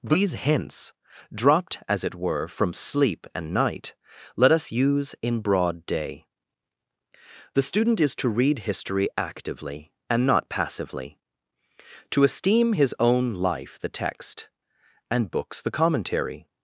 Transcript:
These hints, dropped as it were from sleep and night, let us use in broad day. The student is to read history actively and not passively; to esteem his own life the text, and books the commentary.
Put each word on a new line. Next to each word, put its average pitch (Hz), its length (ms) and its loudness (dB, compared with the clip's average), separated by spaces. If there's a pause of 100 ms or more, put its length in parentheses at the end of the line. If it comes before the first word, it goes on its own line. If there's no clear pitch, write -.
These 170 300 2
hints, 120 600 -2 (380)
dropped 143 460 2 (100)
as 101 160 0
it 90 120 -4
were 85 320 -2
from 90 260 -2
sleep - 640 -2
and 82 180 -6
night, 107 400 -2 (420)
let 127 160 6
us 160 200 2
use 139 500 0
in 120 200 0
broad 90 440 2
day. 73 400 -4 (1300)
The 135 80 4
student 214 400 0
is 143 140 2
to - 140 -2
read 127 300 0
history 98 560 -2
actively 78 760 -6 (180)
and 123 160 2
not 120 240 2
passively; 76 680 -6 (920)
to 139 140 4
esteem 226 500 2
his 151 260 2
own 123 360 2
life 90 440 -2
the 85 120 -6
text, - 580 -6 (600)
and 117 200 0
books - 300 -4
the - 160 -4
commentary. 87 720 -2 (160)